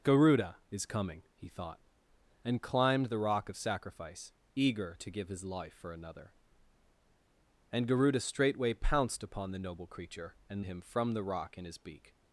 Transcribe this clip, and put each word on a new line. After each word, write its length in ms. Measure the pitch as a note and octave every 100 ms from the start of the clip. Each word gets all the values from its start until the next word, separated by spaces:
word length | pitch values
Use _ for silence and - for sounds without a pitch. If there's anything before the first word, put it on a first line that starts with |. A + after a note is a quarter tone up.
"Garuda 540 | - C#3 D#3 C3+ F2+ - _
is 140 | G2+
coming," 380 | - A2+ F#2+ E2 _
he 120 | _ F2+
thought, 320 | - E2+ - _ _ _ _ _ _
and 180 | A#2 B2
climbed 460 | - B2+ C3 C3+ B2+
the 120 | A2
rock 300 | G#2+ G#2 -
of 80 | -
sacrifice, 760 | A2+ G2 G2+ - D#2+ - - _ _
eager 420 | C3+ C3+ G#2+ F2+ E2+
to 120 | -
give 180 | G2 F#2
his 160 | F#2
life 300 | F#2 F#2 D#2
for 180 | - F2
another. 420 | E2 E2 D#2 D2 _ _ _ _ _ _ _ _ _ _ _ _ _ _
And 160 | A#2 A#2+
Garuda 320 | B2+ C#3 C3
straightway 540 | - - C#3 B2+ A#2+
pounced 480 | A2+ - D3 B2 -
upon 300 | G#2 - F#2+
the 60 | F#2+
noble 280 | F#2 E2+ F2
creature 500 | - F2 - E2 - _
and 180 | G2+
him 160 | F#2+ F2
from 320 | - A#2+ A#2+
the 100 | A2
rock 360 | G2 F2+ D#2 -
in 60 |
his 120 | F2 -
beak. 380 | - D2+ - _ _